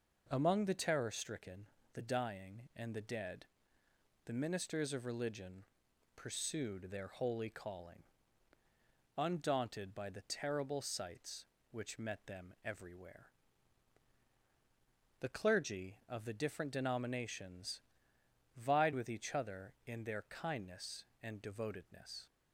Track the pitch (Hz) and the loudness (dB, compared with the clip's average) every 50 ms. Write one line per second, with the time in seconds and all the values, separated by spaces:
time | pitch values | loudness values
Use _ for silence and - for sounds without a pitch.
0 | _ _ _ _ _ - 139 131 147 165 190 208 214 190 185 - - - 160 143 | _ _ _ _ _ 0 2 6 6 6 6 6 4 2 2 2 4 4 4 4
1 | 120 110 - - - - 110 - - 98 92 98 104 - - _ - - - 123 | 4 2 0 -4 -4 -4 -6 -6 -6 -10 -12 -12 -14 -16 -20 _ -20 -10 -8 -8
2 | 117 113 123 123 123 113 101 95 95 95 98 113 123 - _ - 117 117 107 110 | -2 2 2 2 2 2 -2 -4 -8 -10 -10 -12 -14 -12 _ -6 -4 -2 -2 -4
3 | 107 - 120 110 98 90 90 - - _ _ _ _ _ _ _ _ _ _ _ | -2 -2 -2 -2 -2 -4 -6 -8 -12 _ _ _ _ _ _ _ _ _ _ _
4 | _ _ _ _ _ - 117 123 143 160 180 180 - - - 160 151 139 143 127 | _ _ _ _ _ -2 0 0 2 2 2 0 0 0 0 0 2 2 0 -2
5 | 117 123 117 117 120 113 107 104 92 92 92 95 101 _ _ _ _ _ _ _ | -2 -2 0 2 0 0 0 -4 -8 -8 -10 -12 -16 _ _ _ _ _ _ _
6 | _ _ _ - - 139 - - - - - 160 139 110 98 92 92 92 98 98 | _ _ _ -10 -8 -6 -4 -2 -2 0 0 0 0 0 0 -4 -6 -4 -4 -4
7 | 95 95 - - 127 123 117 113 113 113 - - - 107 98 90 85 85 87 - | -4 -6 -2 2 2 2 4 2 0 -2 -4 -4 -4 -4 -4 -4 -8 -12 -14 -18
8 | - - _ _ _ _ _ _ _ _ - _ _ _ _ _ _ _ _ _ | -20 -20 _ _ _ _ _ _ _ _ -20 _ _ _ _ _ _ _ _ _
9 | _ _ _ - 147 170 180 156 - 151 139 131 123 110 - 110 101 95 98 107 | _ _ _ 2 2 4 2 2 4 4 6 6 4 2 -2 -6 -6 -6 -4 -4
10 | 101 101 92 98 - - - - - 143 147 147 143 135 147 143 135 - - - | -4 -4 -4 -8 -4 -4 -4 -2 0 2 2 2 2 2 0 -2 0 -2 -2 -2
11 | 98 87 87 - - - - - - _ _ _ _ _ - 113 101 - - - | -4 -6 -8 -10 -10 -10 -10 -10 -12 _ _ _ _ _ -6 -6 -4 -4 -4 -4
12 | 113 110 104 - _ - 98 92 90 90 92 _ - 110 107 - 95 87 87 90 | -2 -2 -4 -4 _ -8 -8 -8 -8 -12 -16 _ -4 -4 -4 -4 -8 -10 -10 -10
13 | 90 87 - - - - _ _ _ _ _ _ _ _ _ _ _ _ _ - | -12 -14 -14 -16 -18 -20 _ _ _ _ _ _ _ _ _ _ _ _ _ -20
14 | _ _ _ _ _ _ _ _ _ _ _ _ _ _ _ _ _ _ _ _ | _ _ _ _ _ _ _ _ _ _ _ _ _ _ _ _ _ _ _ _
15 | _ _ _ _ - 127 - - - 214 220 196 147 - 107 92 92 92 98 - | _ _ _ _ -4 -2 -2 4 6 6 6 6 4 2 -2 -2 -4 -6 -10 -14
16 | - - 123 113 107 120 113 107 151 147 - - 156 143 131 135 131 131 123 123 | -8 -6 -6 -4 -2 -4 0 0 0 0 0 -2 -4 0 0 2 2 4 4 4
17 | 123 120 127 123 120 110 - - 98 92 90 90 92 - - - _ _ _ _ | 2 2 0 0 0 -2 -4 -8 -8 -10 -10 -8 -6 -6 -6 -6 _ _ _ _
18 | _ _ _ _ _ _ _ _ _ _ _ 123 117 131 143 151 156 160 143 127 | _ _ _ _ _ _ _ _ _ _ _ -2 6 8 8 10 10 8 6 4
19 | 117 - 117 104 - - - 147 123 104 95 95 95 98 - _ _ - 117 117 | 0 0 -2 -2 -2 2 2 2 2 2 -4 -6 -8 -10 -14 _ _ -4 -4 -2
20 | 110 113 107 104 - _ - - - 165 156 120 95 90 90 - - - - - | 0 0 0 -2 -2 _ -8 -4 0 0 0 0 -2 -4 -8 -8 -8 -8 -8 -8
21 | - _ _ _ - 113 107 101 101 107 98 107 110 110 95 95 - _ - - | -10 _ _ _ -6 -6 -6 -4 -4 -6 -2 0 0 0 0 -4 -8 _ -16 -16
22 | - - - - - - _ _ _ _ | -12 -10 -10 -10 -12 -14 _ _ _ _